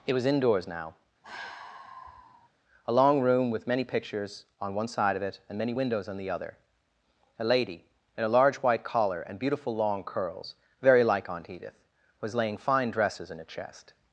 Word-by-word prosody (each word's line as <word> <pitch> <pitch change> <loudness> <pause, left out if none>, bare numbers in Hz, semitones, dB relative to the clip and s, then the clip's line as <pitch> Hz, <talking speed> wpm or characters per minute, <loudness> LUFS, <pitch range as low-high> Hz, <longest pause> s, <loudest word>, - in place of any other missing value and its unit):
It 135 - +2
was 130 -1 0
indoors 140 -2 +3
now, - - -10 1.9
a 115 - -2
long 135 +3 +6
room 125 0 +3
with 110 - -5
many 125 +1 0
pictures 100 -4 -6 0.2
on 100 0 -5
one 110 +2 -2
side 100 -4 0
of 95 - -4
it 95 0 -7
and 100 - -9
many 115 +2 -2
windows 130 -3 -2
on 100 -1 -9
the 95 -1 -8
other; - - -7 0.8
a 115 - -5
lady, 115 -9 0 0.3
in 115 - -1
a 110 +2 0
large 130 +1 +6
white 125 -4 +1
collar - - 0
and 95 +1 -12
beautiful 140 -3 -2
long 105 -4 -1
curls, - - -7 0.3
very 130 -2 +8
like 100 -5 +1
Aunt 85 -2 -9
Edith, 90 - -14 0.4
was - - -7
laying 110 -3 -1
fine 135 -4 +1
dresses - - -1
in - - -11
a - - -16
chest. - - -14
115 Hz, 185 wpm, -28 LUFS, 100-130 Hz, 1.9 s, very